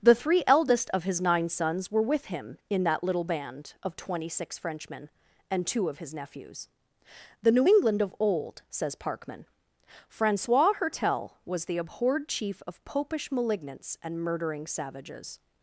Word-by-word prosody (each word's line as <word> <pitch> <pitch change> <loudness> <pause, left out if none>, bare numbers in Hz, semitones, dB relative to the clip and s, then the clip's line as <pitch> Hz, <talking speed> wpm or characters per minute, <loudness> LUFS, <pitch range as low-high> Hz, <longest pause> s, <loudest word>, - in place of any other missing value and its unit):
The 235 0 +11
three 325 +9 +3
eldest 260 -4 +6
of 190 - -1
his 185 -1 -1
nine 175 -2 +3
sons 170 +3 -2
were 220 +1 +4
with 290 +6 0
him - - -8
in 190 -2 +2
that 160 0 +1
little 180 -1 0
band 145 -5 -6
of 185 -3 -5
twenty 170 -3 -5
six 170 0 -5
Frenchmen, 155 -3 -8 0.4
and 180 -2 -1
two 205 -9 +1
of 145 - -10
his 165 -5 -9
nephews. 145 -3 -11 0.7
'the 230 - +7
New 255 +8 +6
England 340 - +6
of 200 -3 0
old,' 200 -7 -1
says - - -3
Parkman - - -8 0.6
'Francois 235 - +4
Hertel 320 - -2
was 175 -2 -3
the 175 -1 -3
abhorred 255 - -1
chief 200 -3 -3
of 175 0 -13
Popish 290 +2 -3
malignants 215 - -3
and 165 0 -6
murdering 165 -3 -3
savages. 135 -4 -8
185 Hz, 160 wpm, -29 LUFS, 165-235 Hz, 0.7 s, The